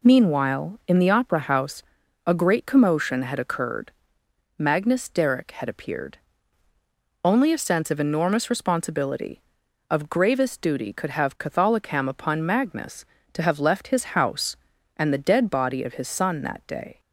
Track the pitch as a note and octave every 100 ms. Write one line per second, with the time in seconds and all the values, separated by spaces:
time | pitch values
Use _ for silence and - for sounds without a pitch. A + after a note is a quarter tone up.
0 | A#3+ C4 G3 C#3+ C3+ C3+ D#3 G#3 - F3+
1 | F3+ G#3+ B3+ D#3+ C#3+ C3+ C#3 - _ _
2 | _ _ - E3+ F3+ A#3 - C#4 G#3 D#3
3 | - B2+ C3 C#3 B2 - A#2+ A2+ - _
4 | _ _ _ _ _ - D3 D#3+ G#3 B3+
5 | - - D3+ B2 - - A#2+ - - B1
6 | C2+ - _ _ _ _ _ _ _ _
7 | _ _ F3 A3+ D4+ D#4+ - E3+ D#3 D3+
8 | D3 D3+ F3 A3 - A#3+ - E3+ - D3+
9 | C#3 C3+ - - _ _ _ _ _ D#3
10 | D3 E3+ G3 C4 C4 - E3+ C#3+ G#2 -
11 | D3 D3 C#3 - D3 - G3 A3+ - D3
12 | C3+ C3 - D#3 D#3+ A3+ A#3+ - - -
13 | - _ _ - E3 D3 D3 F#3+ - C4
14 | - F3+ B2 - - - _ _ _ -
15 | D3+ C#3 C#3+ A3+ A3 C3+ B2+ C3 B2 -
16 | B2+ - F#3 D#3 - - - A#1+ - -
17 | _